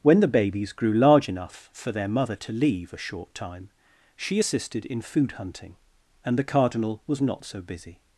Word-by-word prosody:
When 155 +6 +8
the 200 - +6
babies 100 - 0
grew 110 -2 0
large 140 +3 +7
enough 90 -2 -10
for - - -7
their 105 -2 -4
mother 115 0 -1
to 100 - -11
leave 110 - 0
a - - -13
short - - -10
time, 90 +2 -12 0.5
she 195 +3 -2
assisted 210 - -1
in 120 -3 -6
food 125 +2 -1
hunting, 90 -3 -13 0.5
and 125 0 0
the 140 - +1
Cardinal 115 -6 0
was 145 -2 -2
not 135 -2 -1
so 100 - -11
busy. 90 -1 -14
110 Hz, 190 wpm, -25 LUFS, 100-140 Hz, 0.5 s, When